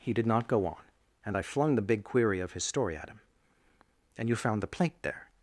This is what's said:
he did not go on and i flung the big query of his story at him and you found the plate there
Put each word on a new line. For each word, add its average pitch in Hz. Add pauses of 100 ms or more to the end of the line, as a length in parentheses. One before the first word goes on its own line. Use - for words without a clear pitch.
he 120
did 110
not 113
go 104
on 80 (420)
and 101
i 98
flung 143
the 113
big 101
query 110
of 90
his 90
story 101
at 73
him - (960)
and 117
you 117
found 107
the -
plate -
there - (140)